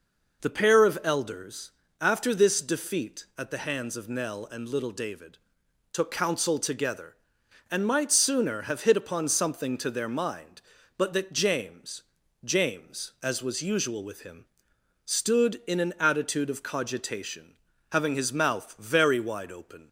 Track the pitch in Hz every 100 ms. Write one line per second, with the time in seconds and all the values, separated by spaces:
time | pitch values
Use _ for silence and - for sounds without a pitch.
0 | _ _ _ _ 147 - 214 220 214 156
1 | 160 147 110 95 95 - - _ _ _
2 | 170 220 247 196 202 - 135 160 - 185
3 | 107 - - - 127 135 151 139 120 117
4 | 107 123 120 104 113 117 117 139 123 101
5 | 110 90 82 _ _ _ _ _ _ -
6 | 165 - 170 165 175 147 - 127 139 98
7 | 82 _ _ _ _ - _ 185 202 285
8 | 294 - - 269 180 107 - 151 226 208
9 | - 175 156 - 165 - 131 127 135 120
10 | 113 131 175 90 78 - _ _ _ -
11 | 190 185 190 143 196 156 95 87 - -
12 | _ _ _ _ 120 185 156 90 78 -
13 | - _ 131 127 127 117 170 208 127 110
14 | 98 - 95 85 _ _ _ _ _ _
15 | - - - 233 233 - - 180 175 -
16 | 156 147 147 151 139 131 - 139 123 123
17 | - 104 90 80 82 _ _ _ _ 160
18 | 151 139 127 143 151 107 - - 107 160
19 | 156 123 110 104 92 87 - 82 78